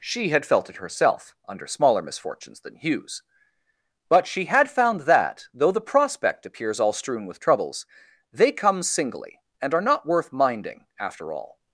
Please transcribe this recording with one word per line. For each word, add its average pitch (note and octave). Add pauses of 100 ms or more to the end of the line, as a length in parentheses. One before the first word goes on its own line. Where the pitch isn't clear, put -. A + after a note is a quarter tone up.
She A3+
had D3
felt G#2
it -
herself, - (120)
under G2
smaller B2
misfortunes -
than -
Hugh's; - (880)
but F3+
she F#3+
had E3+
found A#3
that, C3
though C#3+
the G3+
prospect C#4
appears A2
all G#2+
strewn A2
with F2
troubles, G2 (480)
they G#3+
come G3
singly, - (220)
and C#3
are E3+
not G3
worth E3
minding, B2 (100)
after E2
all. A#1 (140)